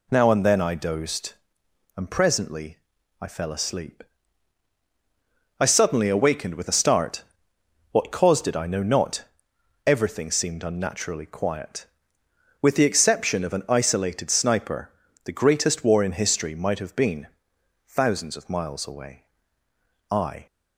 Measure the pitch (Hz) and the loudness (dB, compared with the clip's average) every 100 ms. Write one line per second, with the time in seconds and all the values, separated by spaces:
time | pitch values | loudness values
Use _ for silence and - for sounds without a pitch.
0 | _ 131 117 107 101 101 85 85 85 80 | _ 4 6 6 4 2 0 -4 -4 -6
1 | 80 - - _ _ _ _ _ _ - | -6 -8 -10 _ _ _ _ _ _ -12
2 | 92 - 185 - 95 78 78 - _ _ | -6 0 2 0 -4 -10 -12 -16 _ _
3 | _ _ 90 - 82 76 - 92 76 _ | _ _ -12 -8 -6 -4 -6 -6 -10 _
4 | - _ _ _ _ _ _ _ _ _ | -20 _ _ _ _ _ _ _ _ _
5 | _ _ _ _ _ _ 135 - 220 127 | _ _ _ _ _ _ 2 4 4 4
6 | 104 101 143 - 95 80 90 - - 104 | 2 4 4 2 -6 -8 -2 0 4 2
7 | 73 - _ _ _ _ _ _ _ - | 0 -8 _ _ _ _ _ _ _ -2
8 | - - 180 151 - 80 85 95 98 131 | -2 2 4 4 0 -4 -4 -2 2 2
9 | 85 - - _ _ _ _ _ - 139 | 0 -6 -12 _ _ _ _ _ 0 2
10 | 107 - 80 - 90 85 87 87 90 - | 0 -4 -4 -4 -4 -6 -8 -6 -6 -6
11 | - 80 76 - 92 78 - - - _ | -8 -8 -12 -6 -4 -4 -10 -14 -18 _
12 | _ _ _ _ _ _ 143 139 147 139 | _ _ _ _ _ _ 2 4 2 4
13 | - 226 - 98 90 98 - 123 120 104 | 2 2 0 -2 -2 -6 0 2 2 0
14 | 92 87 87 - 127 110 - 71 - _ | -2 -6 -2 0 2 0 -2 -8 -8 _
15 | _ _ - - 131 147 - - 120 107 | _ _ -12 2 2 4 0 0 4 4
16 | 98 87 104 - 80 78 95 101 92 - | 2 -2 -2 -2 -4 -4 -4 -4 -4 -2
17 | 127 78 69 _ _ _ _ _ _ - | -2 -2 -12 _ _ _ _ _ _ 0
18 | 131 95 78 71 - 90 80 69 - 71 | 0 0 -6 -14 -6 -6 -6 -8 -12 -12
19 | 69 65 _ _ _ _ _ _ _ _ | -16 -18 _ _ _ _ _ _ _ _
20 | _ 104 80 71 - _ _ | _ -2 -2 -8 -20 _ _